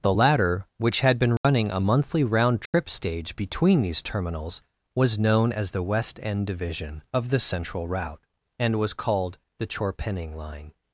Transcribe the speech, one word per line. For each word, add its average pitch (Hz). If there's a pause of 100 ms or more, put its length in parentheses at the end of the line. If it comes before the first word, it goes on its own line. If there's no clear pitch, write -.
The 98
latter, 98 (120)
which 113
had 127
been 120
running 117
a 95
monthly 135
round 117
trip -
stage 82
between 165
these 87
terminals, 82 (340)
was 123
known 110
as 104
the 92
West 104
End 101
Division 85
of 123
the 131
Central 85
Route, 85 (360)
and 113
was 107
called 95 (200)
the 110
Chorpenning 92
line. 78 (220)